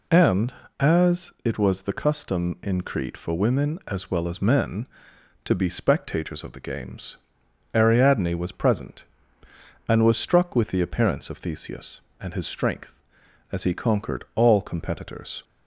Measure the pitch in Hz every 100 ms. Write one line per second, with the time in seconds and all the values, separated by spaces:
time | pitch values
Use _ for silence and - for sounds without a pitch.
0 | _ 175 143 92 120 - - _ 139 175
1 | 180 175 - _ 117 107 101 92 - -
2 | 147 151 - 90 87 - - 92 - -
3 | 64 - - 82 107 131 147 160 - 98
4 | - 87 85 87 98 135 67 87 127 -
5 | - - _ _ - 101 87 - - 151
6 | - 82 80 76 64 67 71 69 64 -
7 | - - _ _ _ _ _ 113 113 117
8 | 135 127 87 85 87 - 135 92 65 -
9 | - _ _ _ - - - _ - 113
10 | 113 117 - 175 175 127 107 92 87 -
11 | 110 69 - 78 87 76 - - - -
12 | _ _ 92 95 85 - 120 - - _
13 | _ _ _ _ _ 92 90 87 117 104
14 | - 65 - - 120 107 - 85 - 82
15 | - - - - _ _